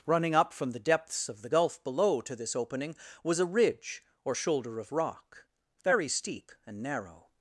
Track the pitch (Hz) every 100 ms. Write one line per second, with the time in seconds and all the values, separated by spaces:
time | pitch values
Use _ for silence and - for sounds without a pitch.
0 | - 165 165 156 - - 135 120 104 160
1 | - - - 104 120 156 170 - 135 131
2 | 202 139 - 117 113 127 117 131 151 165
3 | - - 165 170 175 208 202 - - -
4 | _ _ - 123 - 147 117 113 104 147
5 | 156 - _ - _ _ _ _ 185 220
6 | 143 - - 117 _ - - 104 131 135
7 | 92 87 _ _